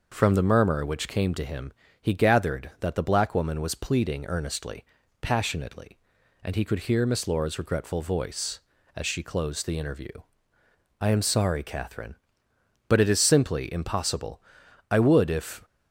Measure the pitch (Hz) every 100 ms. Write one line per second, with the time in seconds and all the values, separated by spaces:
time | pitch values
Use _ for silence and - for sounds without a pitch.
0 | _ - 107 95 92 113 101 76 73 76
1 | - - 95 78 71 69 67 _ _ _
2 | - 98 110 117 87 65 - _ 87 90
3 | 85 101 107 92 80 78 80 - - 131
4 | 92 71 71 87 73 - - - _ _
5 | _ _ - 117 - 87 65 - - _
6 | _ _ _ _ - 98 104 101 - 117
7 | 120 120 - 80 78 - 80 80 - 85
8 | 80 87 55 - - - _ _ _ -
9 | 80 - - 92 78 71 - 80 73 67
10 | 67 - _ _ _ _ _ _ _ _
11 | 104 107 - - 98 76 - - 60 -
12 | 55 - _ _ _ _ _ _ _ 113
13 | 104 101 - 147 - 73 64 85 82 95
14 | - 73 55 55 _ - - _ _ 110
15 | 120 156 82 80 - - _ _ _